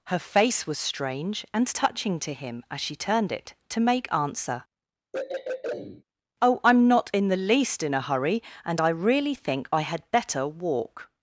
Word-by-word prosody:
Her 180 -1 -1
face 210 +4 +3
was 150 -2 -3
strange 145 +10 -3
and 235 +4 +2
touching 185 -7 0
to 150 - -4
him 125 -3 -10
as 140 - -6
she 150 - -3
turned 205 +6 0
it - - -8
to 225 - -2
make 245 +2 +2
answer: 145 -1 -2 1.8
"Oh 245 0 +5
I'm 245 +1 +8
not 245 -1 +4
in 200 0 +2
the 185 - +3
least 220 +4 +2
in 150 -3 -1
a 135 - +1
hurry 140 - 0 0.2
and 165 -1 -1
I 160 0 +4
really 250 - +2
think 135 - -4
I 155 - +3
had 160 +1 -6
better 145 - +1
walk." 155 -7 -5
180 Hz, 170 wpm, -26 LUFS, 145-230 Hz, 1.8 s, I'm